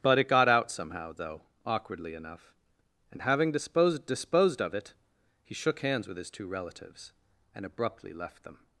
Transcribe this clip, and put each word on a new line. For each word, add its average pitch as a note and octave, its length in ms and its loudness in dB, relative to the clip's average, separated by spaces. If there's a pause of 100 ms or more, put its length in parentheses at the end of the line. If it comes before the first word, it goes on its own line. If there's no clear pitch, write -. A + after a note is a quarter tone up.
But C3 160 6
it C3 100 2
got B2+ 220 6
out A#2+ 220 4
somehow, E2 420 -8
though D#2+ 280 -10 (220)
awkwardly E2+ 520 -4
enough; D#2+ 400 -14 (560)
and - 100 -14
having C#3+ 300 2
disposed E3 560 2
disposed E3 520 2
of F2 140 -2
it, G#2 220 -8 (480)
he - 100 -14
shook - 280 -2
hands C3+ 260 -2
with F#2+ 100 -10
his G2 140 -10
two G#2 160 -10
relatives, F2+ 680 -10 (400)
and G2 120 -8
abruptly - 460 -4
left E2+ 300 -10
them. D#2+ 240 -18 (160)